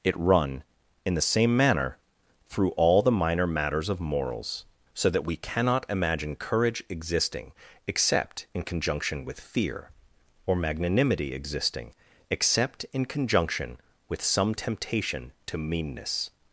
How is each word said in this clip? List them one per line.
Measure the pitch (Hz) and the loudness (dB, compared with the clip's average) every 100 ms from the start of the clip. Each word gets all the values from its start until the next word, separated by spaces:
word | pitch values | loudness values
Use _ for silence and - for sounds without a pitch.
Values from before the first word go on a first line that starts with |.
It | 95 - | 0 2
run, | 87 92 71 67 - _ _ _ | 6 6 4 -4 -12 _ _ _
in | 92 | 0
the | 85 | 0
same | - 110 117 | 2 4 4
manner, | 120 135 85 65 - _ _ _ _ _ | 6 4 2 -2 -6 _ _ _ _ _
through | - 95 | 0 0
all | - 82 92 | 4 6 6
the | 127 | 6
minor | 110 82 85 87 | 2 2 2 2
matters | 78 73 76 85 | 0 0 -2 -2
of | 90 | -4
morals, | 80 71 65 58 - - - _ _ | -2 -2 -2 -6 -8 -12 -14 _ _
so | - 95 | 0 2
that | 85 | 2
we | 80 | -2
cannot | 80 - - 123 127 - | -6 -4 0 2 0 0
imagine | 98 85 80 76 | 0 0 0 -4
courage | 71 - 113 117 117 - | -6 -2 2 2 -2 -8
existing | 85 80 113 - 64 - - - - - | -8 -2 0 0 -6 -10 -20 -20 -10 -6
except | - - 131 - - - | -2 2 0 -2 -12 -8
in | 90 | -6
conjunction | - 85 80 76 - 73 | -4 -2 -2 -2 -4 -6
with | 64 - | -8 -12
fear, | - 127 87 - - - _ _ _ _ | -4 -2 -2 -4 -14 -20 _ _ _ _
or | - | -2
magnanimity | 90 80 78 87 101 139 85 71 | 0 0 0 2 2 2 0 -2
existing | 65 71 73 - - 57 - _ _ _ | -6 -6 -4 -4 -6 -12 -18 _ _ _
except | - - - 131 - - | -2 2 2 0 -4 -8
in | 131 | -4
conjunction | 127 147 123 98 82 - 64 62 _ _ _ | -4 -2 2 2 2 -4 -8 -12 _ _ _
with | 85 | -6
some | - - 101 | -2 0 0
temptation | 107 - 110 - 113 - 69 62 - - | 0 -4 -6 -4 -4 -4 -6 -10 -14 -10
to | 82 | -6
meanness. | 78 82 78 65 - - - _ _ | -2 -2 -2 -6 -6 -6 -8 _ _